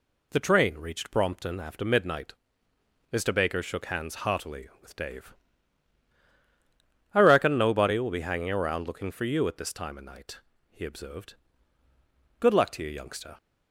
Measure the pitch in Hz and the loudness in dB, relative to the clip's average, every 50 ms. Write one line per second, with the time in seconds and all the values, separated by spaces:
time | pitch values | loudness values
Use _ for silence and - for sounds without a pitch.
0 | _ _ _ _ _ _ - 151 - - 190 196 143 92 80 87 80 82 82 - | _ _ _ _ _ _ -4 -2 2 4 4 4 4 2 0 -6 -10 -8 -8 -8
1 | - - - 113 98 90 90 - - 90 87 95 80 78 - - 101 107 120 117 | -10 0 2 2 2 2 0 -4 -6 -8 -6 -6 -8 -12 -8 -6 -2 2 2 2
2 | 90 90 104 76 69 - - _ _ _ _ _ _ _ _ _ _ _ _ _ | 2 0 -8 -8 -10 -14 -20 _ _ _ _ _ _ _ _ _ _ _ _ _
3 | _ _ - 117 - - 95 104 95 90 - 92 87 - - 87 - - 90 82 | _ _ -4 -2 -2 0 2 2 2 2 0 -4 -4 -4 -8 -8 -6 -6 -6 -6
4 | 80 80 - - - 110 98 87 - 80 73 69 67 - - _ _ - - - | -6 -8 -10 -6 -2 -2 -2 -2 -4 -8 -12 -12 -14 -18 -20 _ _ -20 -12 -10
5 | 80 71 64 64 - - - _ _ _ _ _ _ _ _ _ _ _ _ _ | -10 -10 -10 -14 -16 -20 -20 _ _ _ _ _ _ _ _ _ _ _ _ _
6 | _ _ _ _ _ _ _ _ _ _ _ _ _ _ _ _ _ _ _ _ | _ _ _ _ _ _ _ _ _ _ _ _ _ _ _ _ _ _ _ _
7 | _ _ - 208 208 170 139 139 - 151 147 123 110 113 113 104 104 101 104 113 | _ _ 4 8 8 10 8 8 6 4 4 4 4 4 4 4 4 4 2 0
8 | 127 120 87 87 80 90 90 85 85 92 98 98 87 78 80 85 85 85 82 - | 0 -2 -4 -4 -2 -2 -4 -2 -2 -2 -2 0 0 -2 -2 -4 -4 -6 -8 -6
9 | 101 95 - - 120 120 139 160 131 87 - - - - - - 90 76 71 69 | -8 -8 -6 -4 -4 -2 0 0 -2 -2 -2 -6 -10 -10 -8 -8 -10 -10 -10 -14
10 | 69 65 67 71 71 - - - _ _ _ _ _ _ _ - 87 76 73 - | -16 -18 -20 -18 -18 -18 -18 -20 _ _ _ _ _ _ _ -10 -10 -10 -10 -12
11 | - 69 71 - - - - _ _ _ _ _ _ _ _ _ _ _ _ _ | -14 -12 -12 -14 -14 -16 -20 _ _ _ _ _ _ _ _ _ _ _ _ _
12 | _ _ _ _ _ _ _ _ - 240 208 175 120 - - - 80 76 76 69 | _ _ _ _ _ _ _ _ 2 4 6 4 2 2 -2 -10 -8 -8 -8 -10
13 | 65 65 - - - - 76 - _ _ _ _ _ _ | -12 -12 -14 -14 -14 -16 -20 -20 _ _ _ _ _ _